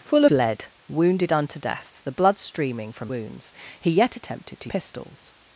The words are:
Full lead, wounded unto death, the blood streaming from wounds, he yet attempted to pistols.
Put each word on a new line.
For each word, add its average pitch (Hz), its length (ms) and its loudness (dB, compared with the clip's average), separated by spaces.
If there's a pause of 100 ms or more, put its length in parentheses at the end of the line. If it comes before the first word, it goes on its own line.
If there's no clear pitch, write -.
Full 294 260 4
lead, 117 360 2 (220)
wounded 175 440 2
unto 151 260 0
death, - 460 -8
the 135 80 -6
blood 190 260 4
streaming 117 540 -6
from 117 180 -10
wounds, 120 500 -8 (260)
he 170 120 0
yet 208 260 2
attempted - 440 -12
to - 80 -10
pistols. - 680 -8 (220)